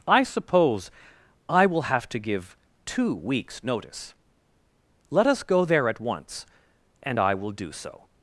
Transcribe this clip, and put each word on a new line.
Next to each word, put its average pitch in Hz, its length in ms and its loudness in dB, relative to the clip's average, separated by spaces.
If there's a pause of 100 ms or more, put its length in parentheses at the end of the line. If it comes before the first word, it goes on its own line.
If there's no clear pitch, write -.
I 220 160 6
suppose 160 640 0 (580)
I 185 180 4
will 165 180 0
have 123 260 -2
to 120 100 -6
give 104 380 -4 (280)
two 233 280 -2
weeks' 117 500 -6
notice. 110 520 -8 (920)
Let 196 180 2
us 277 160 0
go 180 220 2
there 151 240 2
at 110 100 -6
once 110 460 -8 (580)
and 123 160 -2
I 98 180 2
will 101 160 -6
do 98 200 -10
so." - 380 -16 (140)